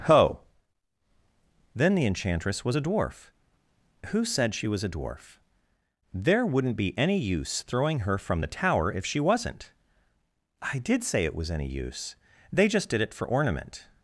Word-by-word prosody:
"Ho! - - +7 1.4
Then 175 - +5
the 170 -8 +3
enchantress 95 -1 -2
was 125 +4 +1
a 150 - +2
dwarf!" 180 +9 -2 0.8
"Who 220 +3 0
said 120 - +1
she 110 - -2
was 105 -3 -2
a - - -1
dwarf?" - - -10 0.8
"There 190 - +3
wouldn't 130 - +1
be 100 -4 -2
any 190 - +3
use 90 - -2
throwing 145 +4 0
her 100 -2 0
from 95 -4 -3
the 75 - -2
tower - - +1
if 95 +1 -5
she 150 - -1
wasn't." 210 +10 0 0.9
"I 135 - -3
did 235 - +1
say 250 - +1
it - - -2
was 80 +1 -5
any 75 -5 -4
use. 65 -2 -7 0.4
They 185 +5 +6
just 210 -3 +1
did 115 -2 +1
it 110 - -1
for - - -6
ornament." - - -2
120 Hz, 165 wpm, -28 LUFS, -, 1.4 s, Ho